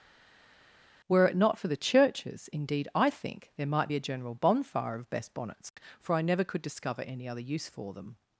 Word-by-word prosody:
Were 185 0 +8
it 180 - -3
not 215 +4 +4
for 195 - -5
the 145 - -1
churches, 260 - +3
indeed, 145 -2 -3
I 270 +5 +5
think 210 -7 -11
there 145 -1 -3
might 150 +1 +1
be 150 - -2
a - - -1
general 130 -3 -6
bonfire 165 - +1
of 120 +2 -12
best - - -6
bonnets, - - -10 0.3
for 170 - 0
I 160 - +1
never 180 +3 +2
could 180 -2 -6
discover 140 -4 -6
any 125 -1 -9
other 120 0 -7
use 145 +6 -5
for 100 -1 -11
them. 100 - -15
150 Hz, 200 wpm, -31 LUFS, 130-185 Hz, 0.3 s, Were